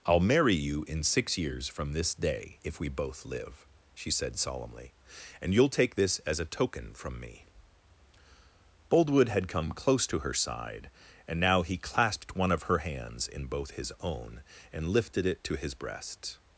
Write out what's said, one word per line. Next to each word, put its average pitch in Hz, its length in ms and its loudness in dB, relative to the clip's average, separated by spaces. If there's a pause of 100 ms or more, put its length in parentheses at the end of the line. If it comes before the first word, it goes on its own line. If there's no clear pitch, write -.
I'll 87 160 6
marry 117 360 6
you 73 320 0
in 78 160 -4
six - 340 0
years 65 300 -4
from 73 260 -6
this 82 220 -2
day, 69 480 -4
if 76 160 -8
we 76 100 -4
both 67 340 -6
live," 60 440 -10 (260)
she - 160 -10
said - 300 -2
solemnly. 62 560 -8 (440)
"And 87 140 -2
you'll 127 160 8
take 127 280 2
this 98 240 2
as 78 200 -2
a 85 60 -2
token 65 480 -2
from 62 260 -10
me." 58 280 -14 (1400)
Boldwood 143 380 8
had 101 220 0
come 80 240 -2
close - 340 2
to 78 140 -2
her 67 120 -4
side, 57 560 -4 (380)
and 82 140 -2
now 92 220 6
he 90 140 -2
clasped - 600 -2
one 92 160 4
of 80 100 0
her 87 140 2
hands 62 500 -6
in 69 200 -8
both 71 240 -4
his - 280 -8
own, 58 460 -8 (260)
and 80 160 -4
lifted 104 380 2
it 90 180 0
to 78 140 -4
his 73 180 -6
breast. - 640 -10 (200)